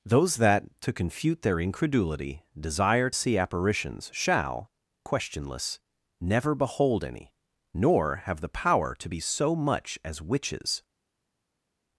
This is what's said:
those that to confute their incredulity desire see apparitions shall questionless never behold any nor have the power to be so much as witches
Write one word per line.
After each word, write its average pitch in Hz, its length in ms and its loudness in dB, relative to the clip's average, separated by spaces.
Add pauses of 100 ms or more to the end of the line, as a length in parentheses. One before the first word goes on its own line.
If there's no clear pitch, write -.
those 143 320 4
that 104 260 6 (180)
to - 120 -2
confute 151 500 -2
their 92 160 2
incredulity 85 840 0 (160)
desire 98 520 2
see 117 260 0
apparitions 90 760 0
shall 80 580 -2 (340)
questionless - 720 -6 (420)
never 123 340 0
behold 131 480 0
any 62 320 -12 (380)
nor 87 440 2 (100)
have 87 120 -4
the 80 100 -8
power 92 460 0
to - 140 -12
be 82 120 -6
so 156 360 -2
much 147 480 -2
as 80 180 -8
witches - 640 -4 (1160)